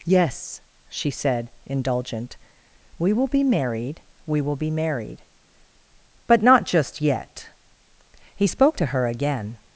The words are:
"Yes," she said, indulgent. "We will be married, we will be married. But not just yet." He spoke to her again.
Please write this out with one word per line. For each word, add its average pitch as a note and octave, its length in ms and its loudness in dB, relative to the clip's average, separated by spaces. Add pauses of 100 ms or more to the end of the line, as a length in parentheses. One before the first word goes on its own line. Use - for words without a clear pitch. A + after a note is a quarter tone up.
"Yes," F3 560 0 (260)
she - 240 -4
said, A#2+ 400 -2 (140)
indulgent. B2+ 720 -4 (600)
"We F#3 160 2
will B3+ 140 0
be C#4 160 2
married, C3+ 580 0 (240)
we D3+ 160 0
will C#3+ 140 -2
be D#3 160 -4
married. C#3+ 520 -4 (1040)
But A#3 160 6
not A#3+ 220 6
just - 360 0
yet." - 480 -2 (880)
He G3 120 2
spoke C#4+ 300 4
to D3 120 0
her B2+ 200 0
again. A#2 500 -4 (180)